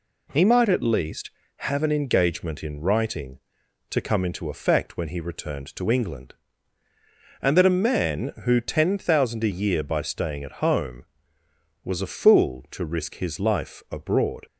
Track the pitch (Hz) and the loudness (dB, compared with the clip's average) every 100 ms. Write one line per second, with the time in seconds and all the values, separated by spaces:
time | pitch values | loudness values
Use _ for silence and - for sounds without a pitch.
0 | _ _ _ 147 202 240 226 180 120 107 | _ _ _ 2 4 4 4 2 2 2
1 | 78 76 - _ _ _ - 143 151 151 | 0 -6 -14 _ _ _ -4 -2 0 0
2 | 139 104 87 - 85 76 78 73 82 110 | 2 2 2 0 -6 -6 -6 -4 0 2
3 | 113 - 67 65 _ _ _ _ _ 123 | 0 -4 -8 -14 _ _ _ _ _ -4
4 | - 104 90 - 78 71 - 147 - - | 0 0 0 -2 -6 -2 2 2 0 -6
5 | 80 87 80 - 78 71 67 - 95 127 | -4 -4 -6 -6 -6 -8 -8 -4 0 0
6 | 101 67 65 - _ _ _ _ _ _ | -2 -8 -14 -20 _ _ _ _ _ _
7 | _ _ - - 131 156 185 180 220 240 | _ _ -20 -4 2 4 4 4 2 0
8 | 85 76 131 - 110 120 - - 165 196 | 0 -2 -4 -4 0 0 2 0 2 0
9 | - 156 123 113 107 90 101 85 73 80 | 0 2 2 0 -2 0 0 0 0 -4
10 | 73 - 85 73 69 - 160 120 69 60 | -4 -4 -4 -4 -8 -4 0 0 -2 -10
11 | - _ _ _ _ _ _ _ - 90 | -20 _ _ _ _ _ _ _ -6 -4
12 | 95 - 208 196 78 64 - - 82 82 | -4 4 6 6 4 -4 -14 -8 -4 -4
13 | - - 87 78 104 95 69 - - 80 | -6 -6 -6 -2 0 0 -4 -14 -12 -10
14 | - 113 98 65 - | -2 0 0 -6 -14